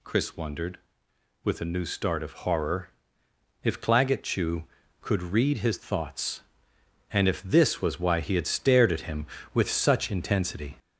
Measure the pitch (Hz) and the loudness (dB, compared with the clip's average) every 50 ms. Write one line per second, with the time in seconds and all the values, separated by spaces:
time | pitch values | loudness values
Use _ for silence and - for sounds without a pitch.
0 | _ - - 98 87 - - - 80 76 73 78 82 90 92 _ _ _ _ _ | _ 0 0 0 0 0 -6 -6 -6 -6 -4 -4 -6 -6 -6 _ _ _ _ _
1 | _ _ _ _ _ _ _ _ _ 107 92 - 85 85 85 90 87 82 - - | _ _ _ _ _ _ _ _ _ -2 -2 -2 -4 -2 -2 -2 -2 -4 -6 -4
2 | - 92 85 78 78 78 - - - 92 87 80 76 76 87 95 90 - _ _ | -2 -2 -2 -2 -4 -8 -12 -6 -2 0 0 0 2 0 -2 -2 -4 -10 _ _
3 | _ _ _ _ _ _ _ _ _ _ _ _ - 117 98 - - - 113 123 | _ _ _ _ _ _ _ _ _ _ _ _ -4 -4 -2 -2 0 2 4 4
4 | 135 131 135 - - - - 101 87 82 85 82 78 _ _ _ _ _ _ _ | 4 2 -2 -4 -2 -6 -2 -2 0 0 -2 -4 -6 _ _ _ _ _ _ _
5 | - - 110 92 85 87 92 113 131 143 147 110 92 117 104 - - - 101 85 | -2 -2 -2 -2 0 0 0 0 2 2 -2 0 0 -2 -2 -4 -4 -4 -2 -2
6 | 80 73 - - - - - - _ _ _ _ _ _ _ _ _ _ _ _ | -2 -4 -8 -8 -8 -8 -8 -10 _ _ _ _ _ _ _ _ _ _ _ _
7 | _ _ - 101 98 95 90 - - 92 113 165 156 - - - - 85 76 - | _ _ 0 2 2 2 2 0 -2 4 4 6 6 4 2 -2 -2 -2 -2 0
8 | 87 87 85 85 78 - 95 87 80 - - - _ 135 127 127 120 98 85 78 | 0 2 2 2 0 0 0 0 0 -2 -6 0 _ 4 6 6 6 4 2 -2
9 | - - 78 76 73 - - - - - - 120 110 - - - - 147 135 - | -4 -6 -6 -6 -6 -8 -12 -18 -18 -2 0 0 0 0 -2 0 2 2 2 2
10 | - - 104 92 87 - 101 98 90 - - 78 76 71 - - _ _ _ | 0 -4 -4 -4 0 0 0 0 0 -2 -6 -8 -10 -10 -12 -16 _ _ _